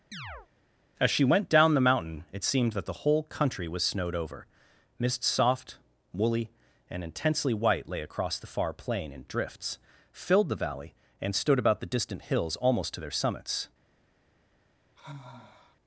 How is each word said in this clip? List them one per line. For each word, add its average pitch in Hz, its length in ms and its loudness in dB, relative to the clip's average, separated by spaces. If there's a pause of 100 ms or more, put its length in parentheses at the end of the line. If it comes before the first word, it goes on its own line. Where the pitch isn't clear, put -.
(1000)
As 131 120 4
she 143 140 2
went 170 260 2
down 156 240 6
the 135 60 2
mountain 87 520 0
it 95 100 -6
seemed 120 300 2
that 101 140 -2
the - 180 -8
whole 151 200 4
country 107 440 -2
was 87 160 -2
snowed 90 300 -2
over. 73 320 -4 (520)
Mist 123 240 -2
soft, - 540 2 (380)
woolly, 117 360 2 (380)
and 90 160 -4
intensely 139 480 0
white 107 340 2
lay 87 140 -4
across 85 380 -4
the - 80 -12
far 85 260 -2
plain 85 400 -4
in 65 160 -12
drifts, - 500 -6 (320)
filled 185 380 2
the 104 80 0
valley, 71 380 -6 (260)
and 101 140 0
stood 139 240 4
about 110 220 2
the 95 120 -6
distant 110 300 -2
hills 90 340 0
almost 123 380 2
to 85 60 -8
their 76 100 -6
summits. - 580 -4 (2250)